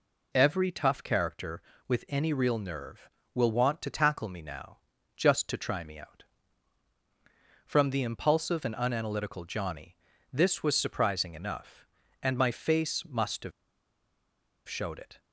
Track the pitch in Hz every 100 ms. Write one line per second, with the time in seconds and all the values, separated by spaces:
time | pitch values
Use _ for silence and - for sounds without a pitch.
0 | _ _ _ 131 143 185 185 - 139 143
1 | - 107 85 - 82 82 _ - - 123
2 | - 139 160 139 123 113 95 78 67 -
3 | - _ _ 123 117 110 131 160 139 -
4 | 151 151 101 90 76 69 - - _ _
5 | _ - 147 143 - 104 - 95 80 76
6 | - _ - _ _ _ _ _ _ _
7 | _ _ _ _ _ _ _ 147 143 135
8 | 120 117 151 160 - 165 127 110 123 120
9 | 110 104 101 92 87 - 95 76 - _
10 | _ _ _ 127 185 - 151 - - -
11 | 107 98 87 82 101 76 - - _ _
12 | _ _ 135 127 127 - - 160 160 -
13 | - 120 110 - 92 - _ _ _ _
14 | _ _ _ _ _ _ - - 92 78
15 | - - _